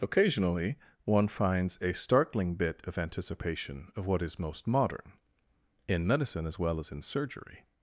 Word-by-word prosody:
Occasionally 100 - +3 0.3
one 105 0 +5
finds 95 -3 0
a 90 0 +1
startling 110 - +3
bit 85 -2 -2
of - - -7
anticipation 70 +6 -5
of 100 -3 -6
what 95 -2 +2
is 85 0 -5
most 80 -4 -6
modern, 130 0 +1 0.7
in 85 0 +1
medicine 125 - +2
as 80 +3 -6
well 85 -3 0
as 75 - -7
in 70 - -9
surgery. 140 - -5
90 Hz, 155 wpm, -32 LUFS, 85-115 Hz, 0.7 s, one